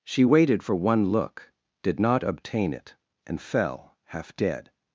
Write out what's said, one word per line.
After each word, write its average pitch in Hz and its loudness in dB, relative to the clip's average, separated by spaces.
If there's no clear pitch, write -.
She - 2
waited 135 4
for 110 -2
one 101 2
look, - -4
did 92 -2
not 120 2
obtain 87 -4
it, - -14
and 82 -6
fell, 78 -4
half - -12
dead. 78 -4